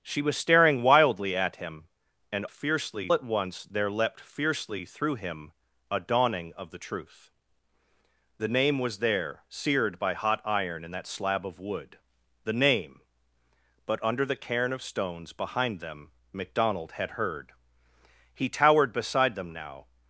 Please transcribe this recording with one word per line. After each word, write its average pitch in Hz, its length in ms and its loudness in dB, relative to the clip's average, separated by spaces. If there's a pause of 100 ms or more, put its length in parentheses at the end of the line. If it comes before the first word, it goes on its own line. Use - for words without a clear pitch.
She - 180 -4
was 147 160 0
staring 165 460 6
wildly 120 520 6
at 92 220 0
him, 80 280 -10 (460)
and 101 140 -2
fiercely 143 680 -4
at 147 120 2
once 101 400 -2
there 104 260 -2
leapt 110 300 -2
fiercely 139 640 -4
through 147 320 -4
him 82 360 -10 (380)
a 98 100 -2
dawning 104 540 0
of 87 160 -12
the 90 80 -14
truth. - 520 -12 (1080)
The 110 100 -4
name 135 300 2
was 117 200 -4
there, 98 500 -2
seared 120 500 -2
by 95 160 -2
hot 107 300 0
iron 92 400 -2
in 85 80 -10
that 90 140 -8
slab 98 380 -2
of 87 140 -10
wood. 90 400 -8 (460)
The 110 100 -2
name! 113 460 0 (840)
But 107 180 -2
under 120 220 0
the 131 120 -2
cairn 123 360 -2
of 131 100 -8
stones 85 500 -6
Behind 107 480 -4
them 78 300 -12 (220)
MacDonald 95 600 -2
had - 200 -6
heard. 82 400 -6 (840)
He 131 140 -4
towered 147 440 6
beside 127 420 0
them 90 180 -8
now. 76 340 -14 (220)